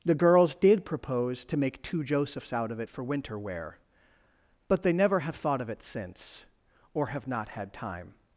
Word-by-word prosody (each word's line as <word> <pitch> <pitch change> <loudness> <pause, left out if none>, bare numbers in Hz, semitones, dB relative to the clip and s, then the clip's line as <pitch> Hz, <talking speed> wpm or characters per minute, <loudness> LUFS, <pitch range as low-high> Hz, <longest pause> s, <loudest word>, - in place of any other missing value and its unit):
The 170 -2 +4
girls 175 -2 +7
did 195 +2 +6
propose 125 -5 -3
to 145 +5 -4
make 135 -2 -1
two 165 -4 -3
josephs 145 -1 -2
out 115 -1 -1
of 115 - -8
it 115 - -6
for 130 - -9
winter 135 -5 -4
wear, 95 -5 -8 0.9
but 195 -1 +2
they 180 - +5
never 195 +2 +4
have 165 -1 -5
thought 140 -4 -1
of 115 - -8
it 110 - -8
since, - - -7 0.5
or 145 -2 0
have 145 -2 -7
not 125 -5 -4
had 100 -2 -10
time. 90 -3 -10
140 Hz, 195 wpm, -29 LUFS, 115-165 Hz, 0.9 s, girls